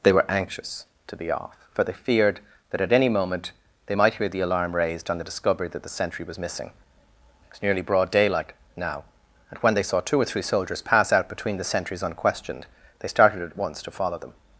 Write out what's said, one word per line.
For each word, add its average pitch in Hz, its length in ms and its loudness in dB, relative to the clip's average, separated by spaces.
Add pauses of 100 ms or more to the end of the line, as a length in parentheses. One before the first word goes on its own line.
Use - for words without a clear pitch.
They 98 100 8
were 90 160 4
anxious - 560 -6 (220)
to - 80 -12
be 82 140 -8
off, - 440 -8
for 104 100 0
they 92 100 -2
feared 107 460 2 (320)
that - 100 -4
at 92 100 0
any 127 160 6
moment 92 440 -2 (340)
they 101 100 -4
might 104 200 4
hear 101 160 -2
the 95 100 -4
alarm 87 360 0
raised 85 340 -2
on 87 80 -2
the 82 60 -8
discovery 87 460 -2
that - 140 -10
the - 60 -12
sentry - 340 -6
was 85 160 -10
missing. 85 320 -8
It - 800 -20
was - 80 -14
nearly 98 200 0
broad 92 280 2
daylight 98 440 2 (240)
now, 78 260 -6 (460)
and - 100 -16
when 110 140 4
they 101 100 2
saw 92 160 0
two 135 220 2
or 117 40 4
three - 180 -4
soldiers 92 380 -2
pass 110 300 4
out 95 160 4
between 104 300 -6
the 90 60 -6
sentries 90 400 -4
unquestioned 85 600 -4 (360)
they 98 80 -6
started 104 340 6
at 85 160 -10
once 90 260 -6
to - 80 -10
follow 87 280 -4
them. 69 140 -14 (280)